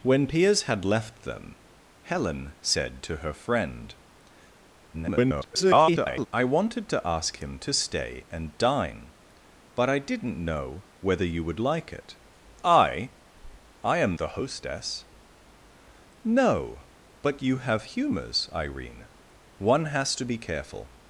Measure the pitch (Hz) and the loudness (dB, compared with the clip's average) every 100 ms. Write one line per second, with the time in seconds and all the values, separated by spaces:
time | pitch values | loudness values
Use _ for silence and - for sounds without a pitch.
0 | 123 135 135 160 190 202 - 107 92 110 | 6 4 4 4 4 4 2 0 2 2
1 | 110 - - 52 50 - - - - - | 0 -10 -10 -10 -12 -20 -20 -20 -20 -20
2 | - 175 101 71 69 - - 80 65 65 | -6 -2 -2 -2 -10 -8 -2 0 -2 -8
3 | - 80 78 71 - 117 80 58 55 - | -8 -6 -6 -6 -2 0 -2 -6 -16 -18
4 | - - - - - - - - - 80 | -20 -20 -20 -20 -20 -20 -20 -20 -14 -8
5 | 82 87 127 73 - - 190 175 160 165 | -2 2 2 0 -4 2 6 8 8 4
6 | 76 64 113 113 127 151 220 240 202 147 | 0 -4 -4 0 2 2 0 -4 -4 -2
7 | 87 82 - - 73 67 - - - 80 | 0 -2 -4 -8 -10 -8 -2 -2 -2 -4
8 | 60 62 - 82 80 - 123 139 80 55 | -6 -10 -10 -8 -8 0 2 2 -2 -6
9 | 57 - - - - - - - 123 139 | -18 -20 -20 -20 -20 -20 -10 0 2 2
10 | 139 247 156 82 82 76 65 78 - - | -2 -4 -4 -4 -2 -2 -4 -10 -16 -4
11 | 95 90 90 82 82 82 127 160 - - | 0 2 2 0 -2 -2 -2 -2 -6 -16
12 | - - - - - - 175 165 82 67 | -16 -20 -20 -20 -20 -4 6 6 6 2
13 | 120 - - - - - - - 107 165 | -8 -12 -20 -18 -18 -18 -20 -6 -2 2
14 | 123 82 78 - 135 - 65 67 - - | 2 0 -2 -4 -8 -8 -8 -8 -8 -10
15 | - - - - - - - - - - | -12 -20 -20 -20 -20 -20 -20 -20 -20 -20
16 | - - 220 240 240 101 60 57 - - | -20 -6 2 6 6 4 0 -10 -18 -20
17 | - - 143 139 131 131 127 110 - - | -20 -2 -2 0 0 0 0 -2 -2 -4
18 | 294 90 58 - - 82 73 67 60 58 | -2 -2 -2 -4 -4 -4 -6 -6 -12 -14
19 | 60 - - - - - 98 143 156 139 | -20 -20 -20 -20 -20 -2 2 2 2 -2
20 | 135 - 123 113 - 76 - 50 52 - | -2 -4 -4 -6 -4 -6 -6 -12 -14 -18